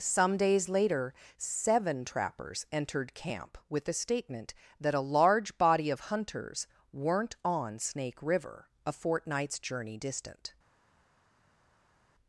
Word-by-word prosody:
Some 185 0 +5
days 195 -1 +4
later, 185 -10 +2 0.2
seven 180 - +2
trappers - - -4
entered 145 -3 -3
camp - - -8
with 150 -1 -2
the 170 - -1
statement 160 - -3 0.3
that 150 -1 +1
a - - +4
large 170 - +5
body 165 -3 +6
of 140 - -3
hunters 210 0 -4 0.2
weren't 175 +11 0
on 150 -12 0
Snake 125 +1 -4
River, 170 +5 -2 0.2
a 150 - 0
fortnight's 150 -2 -2
journey 115 -4 -6
distant. 135 +4 -7
155 Hz, 115 wpm, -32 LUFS, 135-190 Hz, 0.3 s, body